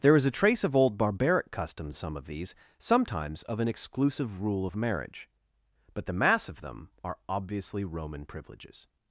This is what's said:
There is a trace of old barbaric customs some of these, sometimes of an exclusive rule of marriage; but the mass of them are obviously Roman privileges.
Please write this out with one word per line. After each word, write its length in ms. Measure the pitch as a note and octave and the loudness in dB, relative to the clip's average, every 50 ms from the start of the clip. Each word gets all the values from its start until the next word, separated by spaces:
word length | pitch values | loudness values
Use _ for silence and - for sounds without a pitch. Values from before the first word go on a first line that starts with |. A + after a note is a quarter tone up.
There 140 | - C#3 D#3 | 10 8 8
is 100 | D3+ C3 | 8 6
a 60 | C3+ | 4
trace 320 | - - - G#3 A#3+ A3 - | 2 4 4 4 4 4 0
of 120 | D#3+ C3 | 2 6
old 220 | C3+ C3 B2+ G#2+ | 6 6 6 4
barbaric 540 | G2+ A2+ G#2 G2+ F#2 B2+ D3+ F#3 F3 - _ | 2 2 2 2 2 2 2 2 2 0 _
customs 440 | - - E2+ D#2 - - D#2+ D2+ | -6 -6 -6 -6 -6 -8 -8 -8
some 240 | C#2+ - - E2 D2+ | -6 -6 -6 -6 -6
of 100 | C#2+ C2 | -6 -8
these, 280 | C#2+ D2+ D#2 F2 - - _ - _ _ _ | -8 -8 -6 -8 -8 -10 _ -20 _ _ _
sometimes 640 | - - A#3 B3+ B3 - G#2+ D#2+ D2+ D2+ D#2 - | 0 4 4 4 4 2 -2 -4 -4 -4 -6 -8
of 180 | - - A#2 G#2 | -6 -4 -2 0
an 80 | A#2 A2+ | 0 0
exclusive 720 | A2 - - - - C3 C#3 C#3+ C#3 - C#3 A2+ G2+ F#2 | -2 -4 -10 -8 0 2 2 2 2 0 -4 -4 -4 -4
rule 260 | G2+ G#2+ G2+ F#2+ F#2+ | -2 0 0 0 -2
of 120 | F#2 D#2+ | -2 -2
marriage; 520 | G#2 A#2 A#2 G2+ D2+ A#1+ - - - - _ _ _ _ _ _ _ _ _ _ _ _ - | -2 -2 0 0 -2 -4 -6 -12 -18 -20 _ _ _ _ _ _ _ _ _ _ _ _ -10
but 140 | _ - - | _ -8 -6
the 60 | - | -4
mass 360 | F2 F#2 B2+ F3 A3 A3 - - | -2 2 2 2 2 2 -2 -8
of 120 | - - | -12 -10
them 300 | D#2 C#2 A#1 A1 - - _ _ | -12 -12 -12 -12 -16 -18 _ _
are 160 | - F2+ E2+ _ _ - | -8 -8 -8 _ _ -4
obviously 560 | F#2+ G2 G2 F2+ G#2 G2+ F#2 - - G2+ G2+ | -4 -4 -4 -4 -6 -6 -6 -4 -6 -4 -4
Roman 400 | F2+ D#2+ E2 D#2 D2+ D2+ D2 D2 | -4 -4 -6 -6 -6 -8 -8 -10
privileges. 640 | - - - - - G#1+ - - - - - - _ _ _ _ _ | -10 -12 -12 -12 -12 -18 -18 -18 -20 -20 -20 -20 _ _ _ _ _